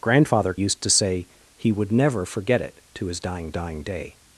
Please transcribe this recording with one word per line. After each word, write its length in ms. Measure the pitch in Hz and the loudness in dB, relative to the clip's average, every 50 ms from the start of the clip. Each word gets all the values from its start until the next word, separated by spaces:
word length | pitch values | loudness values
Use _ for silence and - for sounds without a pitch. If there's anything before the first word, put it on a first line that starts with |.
Grandfather 540 | - 113 120 143 156 - 123 107 92 92 92 | 4 6 6 6 6 6 4 2 2 0 -2
Used 240 | 95 98 104 - - | -2 -2 -2 -2 -2
to 80 | - 104 | 0 0
say 380 | - - 107 95 92 90 87 _ - _ _ _ _ | 2 2 2 0 -2 -4 -6 _ -20 _ _ _ _
he 160 | _ - 117 | _ 0 0
would 200 | 107 101 104 98 | 2 2 0 0
never 340 | 110 120 139 151 123 101 90 | 2 2 2 2 0 -2 -6
forget 340 | - - 113 95 123 123 110 | -4 -6 -6 0 0 0 0
it 220 | 78 71 _ - _ _ _ | 0 -6 _ -20 _ _ _
to 120 | - 107 | -8 -6
his 160 | 90 87 85 | -6 -6 -6
dying 300 | - - 90 87 82 80 | -6 -6 -6 -6 -8 -8
dying 320 | 78 87 85 85 80 76 71 | -6 -6 -6 -6 -8 -8 -8
day. 340 | - 95 82 71 69 - _ _ _ _ | -8 -8 -8 -10 -12 -16 _ _ _ _